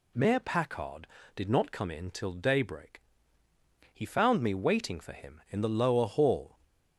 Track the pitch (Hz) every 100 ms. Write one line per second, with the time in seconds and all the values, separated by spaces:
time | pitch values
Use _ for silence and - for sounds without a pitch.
0 | _ 120 202 254 - 175 151 - 69 73
1 | 80 - - - 98 135 - - 98 78
2 | 90 - 98 90 131 139 107 76 78 -
3 | _ _ _ _ _ _ _ _ - _
4 | 107 - 233 220 113 95 117 220 - -
5 | - - 69 76 _ 101 110 110 127 120
6 | 113 - 147 82 69 _ _ _ _